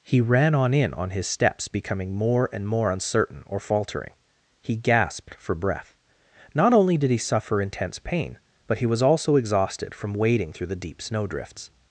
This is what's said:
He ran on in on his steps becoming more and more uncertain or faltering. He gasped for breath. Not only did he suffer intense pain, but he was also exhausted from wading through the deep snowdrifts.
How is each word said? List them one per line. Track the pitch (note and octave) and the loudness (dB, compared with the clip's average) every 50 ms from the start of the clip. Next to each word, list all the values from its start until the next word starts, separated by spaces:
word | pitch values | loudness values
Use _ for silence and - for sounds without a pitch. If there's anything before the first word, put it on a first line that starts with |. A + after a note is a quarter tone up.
| _ | _
He | - - B2+ | 2 2 2
ran | A#2 A2+ B2 B2 D3 D#3+ D#3 | 4 4 4 4 4 4 4
on | C#3 C3 B2 C3 | 2 2 2 2
in | D3 C3 F#2+ B1+ | 2 2 0 -2
on | D2 F2+ F#2+ | -4 -6 -4
his | F#2+ G2 F2+ | -4 -6 -4
steps | - - - B2 - - - - | -6 -2 0 0 0 0 -2 -12
becoming | - - G2+ - - G2+ F#2+ F#2 F#2+ F#2+ | -6 -6 -6 -4 -4 -6 -6 -4 -6 -4
more | G2+ G#2+ A#2 B2 B2 B2+ - | -2 0 0 2 0 0 -2
and | - G2+ G2 | -4 -6 -4
more | G#2 A2 A2+ A2+ G2 | -2 0 0 0 0
uncertain | F#2 F#2+ - - - A2+ - - - C#2+ - | 0 -2 -4 0 2 2 0 0 -4 -18 -12
or | - G2 G2+ | -8 -8 -8
faltering. | - - A2 G#2 G#2 - - - - - - _ _ _ _ _ _ _ _ _ | -2 0 0 0 0 -2 -6 -8 -8 -10 -18 _ _ _ _ _ _ _ _ _
He | _ - A#2 | _ -6 -6
gasped | A2+ A2+ B2 A#2 A#2 G2 - - - _ - - | -2 2 2 2 4 2 0 -4 -14 _ -18 -20
for | - - - F2+ | -14 -6 -6 -4
breath. | D#2+ F#2 G2 D#2+ C#2+ - - _ _ _ _ _ _ _ _ _ - - - _ | -2 -2 -2 -2 -4 -8 -18 _ _ _ _ _ _ _ _ _ -20 -20 -6 _
Not | C#3+ F3 A#3+ A#3+ | 2 4 6 6
only | A3 F#3+ F#3 F3 | 6 6 4 2
did | D#3 C#3+ C3 | 2 2 2
he | B2 | 2
suffer | A2+ - - B2 A2 - - A2 G2+ | 0 0 0 -2 -2 0 0 0 0
intense | G2 G2 - - G2 F2+ - - | 0 -2 -4 -6 -8 -8 -8 -12
pain, | _ - F3 F3 G#2+ - A#2+ - _ _ _ _ _ | _ -6 -4 -4 -4 -6 -10 -16 _ _ _ _ _
but | - A2+ G2+ | -4 -2 0
he | B2+ | 0
was | A2+ A#2 A2+ | 0 2 4
also | B2+ C3+ D#3+ D#3 - - D3 | 4 4 4 4 2 2 2
exhausted | C#3 A#2+ G#2 G#2 G2 F#2+ F#2 - - - - - | 2 2 2 0 0 0 0 -4 -10 -10 -12 -10
from | - - G#2 G2+ | -10 -8 -6 -2
wading | G#2 A2 A2+ A#2+ A2+ F#2 D#2 D#2 | 0 2 2 2 2 0 -4 -6
through | - F#2 | -8 -6
the | E2+ G2 | -6 -6
deep | F2+ F2+ D#2+ C#2 - | -8 -8 -12 -12 -12
snowdrifts. | - - A2+ G#2+ G#2 F#2+ D#2+ C#2 - - - - - - _ _ _ _ | -10 -6 -4 -4 -4 -4 -6 -8 -8 -10 -16 -20 -20 -20 _ _ _ _